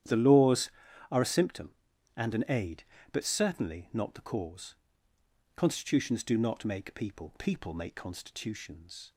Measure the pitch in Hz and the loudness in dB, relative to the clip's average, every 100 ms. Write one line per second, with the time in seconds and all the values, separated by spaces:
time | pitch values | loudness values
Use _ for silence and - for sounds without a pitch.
0 | - 113 123 139 131 123 - - - - | 0 4 8 10 8 4 0 -10 -20 -20
1 | - 131 123 - 180 - 85 _ _ _ | -2 0 2 2 0 -4 -16 _ _ _
2 | _ - 117 110 - 127 92 80 _ - | _ -6 -2 -2 0 -2 -2 -8 _ -20
3 | - 156 - - 208 - 87 82 87 113 | -6 -4 -2 -2 -2 -2 -6 -6 -6 -4
4 | 104 - - 113 82 90 - _ _ _ | -4 -8 -6 -6 -6 -12 -18 _ _ _
5 | _ _ _ _ _ - 160 - - 143 | _ _ _ _ _ 0 0 0 0 0
6 | - 113 - 113 117 - 110 95 - - | 2 -4 2 2 2 -2 -4 -4 -6 -8
7 | 104 - 80 _ - 175 90 82 85 - | -8 -8 -16 _ -4 -4 -6 -8 -10 -10
8 | 92 87 - - 113 104 - 87 85 - | -12 -12 -14 -10 -8 -8 -12 -16 -16 -18
9 | - | -18